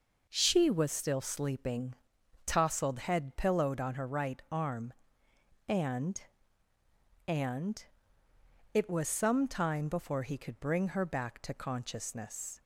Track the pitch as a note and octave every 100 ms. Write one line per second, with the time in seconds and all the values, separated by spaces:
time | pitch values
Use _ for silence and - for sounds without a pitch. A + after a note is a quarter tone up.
0 | _ _ _ - - F4 E4+ E3+ D3 -
1 | - C3+ - - C#3+ C3+ C3 A#2+ B2+ B2+
2 | _ _ _ - - F3 D#3+ - C#3+ B2+
3 | - F3 C#3 - F#3+ F3+ C#3+ C3 B2+ B2+
4 | C3 C#3+ C#3 B2+ - D#3+ D3+ A#2+ A#2+ -
5 | _ _ _ _ _ - - G#3 C#3+ B2+
6 | D#3 G3 - _ _ _ _ _ _ _
7 | _ - - D#3 C3+ B2+ F3+ G#3+ - _
8 | _ _ _ - - - - G#3+ G#3 E3+
9 | D3+ - A3 B3+ C#4 - E3 D3+ D3+ F3
10 | - C#3 C3 C#3+ - A#2+ C#3+ E3+ F#3 G3
11 | F3+ C#3 A#2+ - - C3+ C#3 B2 A#2 A#2
12 | - A#2+ G#2+ - - -